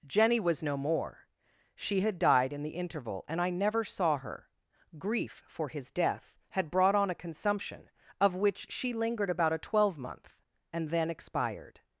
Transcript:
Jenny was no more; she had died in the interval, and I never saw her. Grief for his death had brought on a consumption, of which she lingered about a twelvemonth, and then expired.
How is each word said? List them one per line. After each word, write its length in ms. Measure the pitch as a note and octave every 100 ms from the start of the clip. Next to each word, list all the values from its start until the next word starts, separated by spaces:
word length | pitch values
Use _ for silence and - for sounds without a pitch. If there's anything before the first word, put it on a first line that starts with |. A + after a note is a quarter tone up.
Jenny 340 | C#3 G3+ A3+ A#3+
was 240 | F3 D#3+
no 140 | D3+ C#3
more; 500 | C#3 D#3+ D#2 - _ _ _ _ _
she 260 | - - G3
had 160 | G#3 F3+
died 360 | E3+ C3 C3
in 100 | C#3+
the 80 | D3+
interval, 520 | - F3+ D#3 A#2 F#2+ -
and 120 | E3
I 80 | F3+
never 340 | F3+ G3+ A3+
saw 340 | G#3+ - F3 C#3+
her. 320 | C3+ - _ _ _ _ _ D#3
Grief 460 | F#3 A#3 C3+ - _
for 200 | - D3
his 240 | D3+ B2
death 460 | - D#3+ G#2+ - _ _
had 200 | F#3+ D#3+
brought 240 | F3+ F#3
on 140 | G3+ G3
a 60 |
consumption, 720 | E3+ E3+ D#3 G#3 G3+ - - - _ _ -
of 160 | G3
which 360 | F3+ G3+ - -
she 220 | - B3
lingered 360 | A3+ A3+ A3+ F#3+
about 240 | F3 D#3+
a 60 | D#3+
twelvemonth, 840 | - G#3+ G#3 D#3 A2+ C#2+ - _ _ _ _
and 160 | E3 D#3
then 200 | E3 E3
expired. 720 | D#3+ - D3 A#2+ F#2 C#2 - _ _